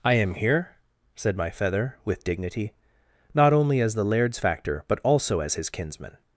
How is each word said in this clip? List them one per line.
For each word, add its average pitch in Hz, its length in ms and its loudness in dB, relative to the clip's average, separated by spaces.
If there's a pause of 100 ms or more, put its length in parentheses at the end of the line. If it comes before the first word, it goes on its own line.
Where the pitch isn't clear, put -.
"I 127 100 4
am 104 200 2
here," 127 440 -2 (380)
said 98 220 -2
my 82 120 -4
feather, 101 560 -4
with 95 180 -4
dignity, 90 500 -6 (640)
"not 147 180 6
only 143 280 2
as 110 120 0
the 107 100 0
laird's 117 360 0
factor, 78 500 -2
but - 160 -2
also 131 380 2
as 76 160 -4
his 82 140 -6
kinsman. - 480 -10 (200)